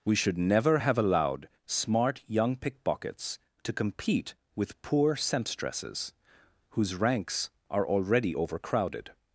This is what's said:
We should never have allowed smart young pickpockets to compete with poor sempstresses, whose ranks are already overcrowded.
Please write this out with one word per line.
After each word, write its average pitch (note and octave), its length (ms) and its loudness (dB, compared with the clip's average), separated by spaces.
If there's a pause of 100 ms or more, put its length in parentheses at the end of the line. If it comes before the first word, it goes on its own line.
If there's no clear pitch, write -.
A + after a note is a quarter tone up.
We G#2+ 120 4
should F#2 220 0
never A2 420 4
have B2+ 200 2
allowed D#2+ 520 2 (160)
smart A#2+ 600 0
young A2+ 300 0
pickpockets - 800 -6 (260)
to A2+ 100 -4
compete - 640 -2 (200)
with - 280 -4
poor D3 320 2
sempstresses, - 960 -6 (560)
whose G2 240 -2
ranks G#2+ 560 -2 (180)
are - 200 0
already G2 480 2
overcrowded. E2 800 -4 (220)